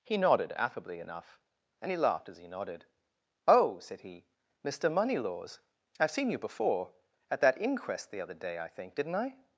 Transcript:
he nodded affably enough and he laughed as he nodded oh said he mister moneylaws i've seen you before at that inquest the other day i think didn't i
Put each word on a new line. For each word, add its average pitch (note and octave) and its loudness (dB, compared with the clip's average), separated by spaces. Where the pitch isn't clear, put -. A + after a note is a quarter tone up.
he G#3+ 0
nodded C#3 4
affably F#2+ -4
enough - -12
and F#3 -4
he F3+ -2
laughed A#2+ 0
as F2 -16
he F2 -18
nodded F#2 -10
oh F3+ 8
said - -14
he F2+ -16
mister C#3+ 0
moneylaws C#3 -2
i've D#3 4
seen C4+ 0
you C3+ -2
before F#2 -2
at C3+ -4
that C3 6
inquest A#3+ -4
the G2 -6
other F2 -8
day E2+ -6
i E2 -6
think F#2+ -10
didn't D#3+ -4
i C4 -4